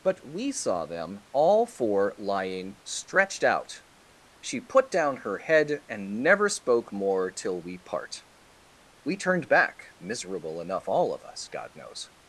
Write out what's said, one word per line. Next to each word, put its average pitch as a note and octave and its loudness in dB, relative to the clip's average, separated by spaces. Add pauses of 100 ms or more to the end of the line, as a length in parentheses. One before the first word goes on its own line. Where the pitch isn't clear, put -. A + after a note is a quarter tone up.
But - 0
we G3 -4
saw F2+ -2
them E2+ -8
all F#3+ 6
four G2+ 2
lying F#2+ -4
stretched - -2
out.' G2+ 0 (560)
She - -6
put - 4
down D3 0
her G2 -4
head D3+ 2
and G#2 -6
never G3 4
spoke A#2+ 0
more G2 0
till F2+ -6
we F2+ -12
part...... - -10 (800)
We F3+ -2
turned F3+ 0
back, - 4 (120)
miserable F2 -8
enough F2+ -4
all A#2+ 2
of - -10
us, - -14
God C2 -10
knows. - -16 (160)